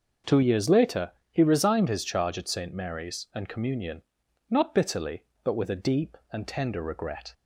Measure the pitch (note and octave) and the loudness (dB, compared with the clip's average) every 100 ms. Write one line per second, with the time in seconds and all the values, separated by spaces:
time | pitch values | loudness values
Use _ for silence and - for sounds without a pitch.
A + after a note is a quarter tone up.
0 | _ _ - C#3 B2 A2 G#2 G3+ B3 - | _ _ 2 4 6 4 6 4 4 0
1 | F2+ _ _ - D#3 D#3 G3+ A3+ D#3+ G2 | -6 _ _ 2 4 6 4 2 2 0
2 | - G2 F2 F2+ F2 - F2 F#2 F#2 E2 | -2 -2 -2 -2 -6 -6 -6 -8 -8 -8
3 | E2+ - - A2 F#2+ - A#2+ C3 E2+ D#2+ | -8 -10 -10 -10 -8 -6 -4 -4 -6 -10
4 | _ _ _ _ _ B3+ D#4+ - - G2 | _ _ _ _ _ 0 2 2 0 -2
5 | D2+ D#2 _ _ - A2 G2 F#2+ C3+ C3+ | -6 -8 _ _ -4 -2 -2 -2 0 0
6 | F3 - _ A2 G2+ - C3 F#2 D#2+ D#2 | -2 -10 _ -10 -8 -6 -4 -4 -6 -6
7 | E2 D2 - _ | -8 -8 -14 _